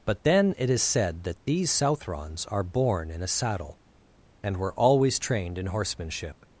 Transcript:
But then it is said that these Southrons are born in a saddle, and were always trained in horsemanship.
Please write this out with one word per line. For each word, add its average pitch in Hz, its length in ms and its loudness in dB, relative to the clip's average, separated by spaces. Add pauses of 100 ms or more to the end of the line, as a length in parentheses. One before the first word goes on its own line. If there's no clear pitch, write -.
But - 180 -2
then 190 340 4
it 127 120 0
is 123 120 4
said 87 420 0
that 87 220 -6
these 175 260 0
Southrons 82 800 -2
are 101 120 0
born 90 480 0
in 82 100 -6
a 92 60 -4
saddle, 101 520 -4 (640)
and 98 140 -2
were 92 160 -2
always 135 460 4
trained 90 380 -2
in 92 100 -4
horsemanship. 87 800 -6 (140)